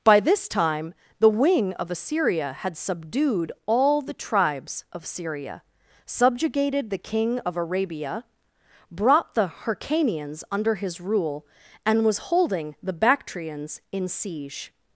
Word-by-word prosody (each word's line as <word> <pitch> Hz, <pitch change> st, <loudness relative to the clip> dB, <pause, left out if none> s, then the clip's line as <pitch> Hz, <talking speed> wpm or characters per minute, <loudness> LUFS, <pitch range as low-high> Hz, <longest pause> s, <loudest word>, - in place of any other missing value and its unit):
By 215 Hz, -2 st, +10 dB
this 375 Hz, -, +2 dB
time 160 Hz, 0 st, 0 dB, 0.3 s
the 220 Hz, -, +9 dB
wing 220 Hz, -, +3 dB
of 175 Hz, 0 st, -6 dB
Assyria 170 Hz, -, -1 dB
had 185 Hz, -3 st, -4 dB
subdued 180 Hz, -, -1 dB, 0.2 s
all 275 Hz, +6 st, +4 dB
the 270 Hz, -, -8 dB
tribes 165 Hz, -, 0 dB
of 175 Hz, -, -11 dB
Syria, 155 Hz, -5 st, -6 dB, 0.4 s
subjugated 280 Hz, +1 st, +2 dB
the 195 Hz, -, -2 dB
king 220 Hz, +5 st, -1 dB
of 180 Hz, -6 st, -4 dB
Arabia, 175 Hz, +3 st, -3 dB, 0.7 s
brought 255 Hz, -, +4 dB
the 205 Hz, -7 st, +2 dB
Hyrcanians 210 Hz, -, -1 dB
under 215 Hz, +2 st, +1 dB
his 185 Hz, -3 st, -5 dB
rule, 175 Hz, -6 st, -1 dB, 0.4 s
and 220 Hz, +1 st, +4 dB
was 215 Hz, -2 st, +4 dB
holding 250 Hz, -, 0 dB
the 190 Hz, -, -4 dB
Bactrians 165 Hz, -, 0 dB
in 190 Hz, -1 st, -3 dB
siege. 155 Hz, -7 st, -6 dB
195 Hz, 130 wpm, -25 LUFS, 165-240 Hz, 0.7 s, By